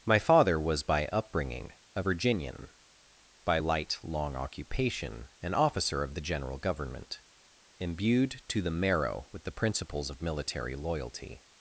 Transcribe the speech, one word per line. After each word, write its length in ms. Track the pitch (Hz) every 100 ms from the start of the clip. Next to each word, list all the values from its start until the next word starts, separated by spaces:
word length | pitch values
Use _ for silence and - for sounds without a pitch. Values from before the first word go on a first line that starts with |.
My 140 | - 110
father 420 | - 165 98 80
was 220 | 78 76
by 260 | - 76 76
upbringing 600 | 107 - 82 67 60 55 - -
a 60 | 101
Virginian; 680 | 92 87 123 107 67 - - - - - - - - -
by 140 | - 82
light 420 | 80 80 76 -
long 340 | - 78 73 65
occupation 920 | 67 - 76 - 127 - 120 113 - -
an 140 | 85
officer 480 | 98 151 - - 71
of 100 | 71
the 80 | 78
general 380 | 76 78 65 67
government, 640 | 95 78 67 62 - - - - - _ _ -
imbued 640 | 90 82 107 123 135 127 -
to 120 | 110
the 100 | 87
marrow 580 | 82 95 87 62 50 -
with 120 | -
the 60 | -
principles 600 | - 113 - 85 73 69
of 100 | 69
military 540 | 82 76 71 73 60
loyalty. 680 | 69 78 82 62 - - - - -